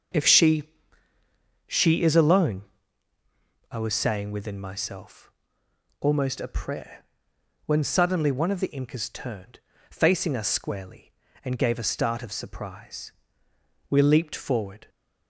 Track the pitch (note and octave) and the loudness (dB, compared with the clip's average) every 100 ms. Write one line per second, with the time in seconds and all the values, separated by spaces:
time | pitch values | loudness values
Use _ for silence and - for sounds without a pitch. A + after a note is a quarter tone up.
0 | _ E3 - - D#3+ D#3 - _ _ _ | _ 0 4 6 6 4 -4 _ _ _
1 | _ _ _ _ _ _ _ - D#3+ E3 | _ _ _ _ _ _ _ 0 2 4
2 | E3 D#3+ D3+ F#3+ D3+ F#2+ - _ _ _ | 4 4 6 4 2 -4 -12 _ _ _
3 | _ _ _ _ _ _ _ A#2+ A2 - | _ _ _ _ _ _ _ -4 -4 -2
4 | A#2+ G#2 G#2 G#2 G#2 G2 G2 G2 - G2 | -2 -2 -4 -6 -6 -8 -8 -8 -10 -10
5 | F#2+ - - _ _ _ _ _ _ _ | -16 -20 -20 _ _ _ _ _ _ _
6 | C#3+ D3 C3+ - C3 - - D3 - - | 0 2 0 -4 -4 -4 -4 -8 -10 -20
7 | _ _ _ _ _ _ - D#3 C#3+ - | _ _ _ _ _ _ 0 0 2 2
8 | F3 F3+ D3+ C3 F3 F#3+ F#3+ C#3 B2+ A#2+ | 2 2 0 0 -2 -2 -4 -6 -8 -8
9 | - - B2+ G2 F2+ - _ _ _ - | -8 -8 -8 -10 -14 -20 _ _ _ 0
10 | E3 F#3 E3 B2+ G2+ - - G2+ F#2+ G#2 | 2 2 0 -2 -2 -4 -4 -6 -8 -16
11 | _ _ _ _ B2 B2 A#2+ A#2+ A2 - | _ _ _ _ -6 0 0 0 -4 -2
12 | B2 A#2 G#2+ - G#2 - G2+ F#2+ A2 - | -2 -2 -8 -10 -10 -10 -10 -10 -16 -16
13 | - _ _ _ _ _ _ _ _ C#3+ | -16 _ _ _ _ _ _ _ _ 4
14 | C#3+ D#3 E3+ - - A#2+ G2+ F#2 - _ | 6 4 2 -12 -4 -4 -4 -12 -20 _
15 | _ _ | _ _